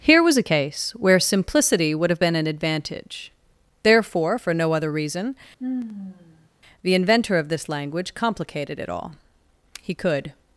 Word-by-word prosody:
Here 320 +2 +8
was 335 -2 +5
a 240 - +3
case 150 +1 -1
where 190 -4 +5
simplicity 190 - +2
would 175 +3 0
have 175 0 -1
been 170 -2 +2
an 160 -1 0
advantage; 155 0 -5 0.5
therefore, 220 -3 +4
for 205 -8 -2
no 165 -1 0
other 160 -1 -1
reason, 175 - -5 1.4
the 185 +1 +2
inventor 210 +1 +3
of 160 -2 -2
this 160 -6 -5
language 150 +4 -6
complicated 170 -11 -5
it - - -9
all - - -9 0.6
he 185 - -7
could. 155 -4 -3
175 Hz, 150 wpm, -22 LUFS, 155-215 Hz, 1.4 s, Here